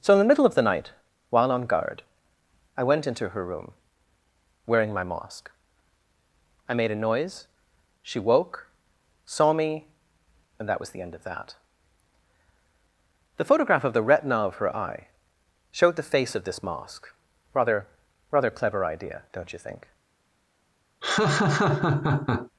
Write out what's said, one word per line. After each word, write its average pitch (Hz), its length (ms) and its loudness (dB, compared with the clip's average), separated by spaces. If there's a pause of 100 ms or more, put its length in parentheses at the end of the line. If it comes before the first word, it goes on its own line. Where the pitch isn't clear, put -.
So, 202 100 6
in 196 60 8
the 202 60 4
middle 277 220 6
of - 80 0
the 131 80 4
night, 92 280 0 (380)
while 123 220 4
on 123 160 -2
guard, - 340 -2 (760)
I 131 80 -2
went 147 220 0
into 113 240 -4
her 95 160 -6
room, 87 260 -10 (960)
wearing 110 280 0
my 92 100 -2
mask. - 460 -10 (1200)
I 123 40 -2
made 117 160 0
a 107 140 -4
noise, 131 440 -4 (540)
she - 160 -10
woke, 120 500 2 (580)
saw 156 260 2
me 156 340 -2 (720)
and 107 120 -6
that 98 100 0
was - 100 -10
the 92 120 -12
end 87 120 -12
of 82 100 -18
that. - 320 -12 (1800)
The - 80 -2
photograph 269 380 4
of 123 100 0
the 117 80 4
retina 135 340 4
of 104 200 -2
her - 180 -2
eye - 340 -8 (640)
showed 175 240 4
the 160 160 -6
face 131 240 0
of 90 80 -4
this 92 200 -8
mask. 80 440 -10 (460)
Rather 113 340 0 (440)
Rather 127 200 2
clever 101 340 -2
idea, 82 380 -8 (100)
don't 87 180 -12
you 87 60 -14
think?" - 320 -14 (2750)